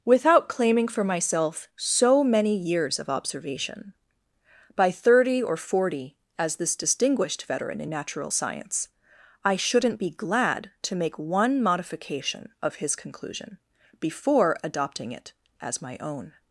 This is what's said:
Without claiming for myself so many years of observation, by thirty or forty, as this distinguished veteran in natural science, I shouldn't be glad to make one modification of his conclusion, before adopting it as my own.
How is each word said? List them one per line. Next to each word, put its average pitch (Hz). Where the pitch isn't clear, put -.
Without 277
claiming 233
for 226
myself 170
so 262
many 214
years 170
of 147
observation, 139
by 185
thirty 247
or 160
forty, 160
as 160
this 170
distinguished 233
veteran 135
in 151
natural 156
science, -
I 196
shouldn't 233
be 180
glad 175
to -
make 165
one 208
modification 175
of 151
his -
conclusion, -
before 185
adopting 139
it -
as -
my 127
own. 147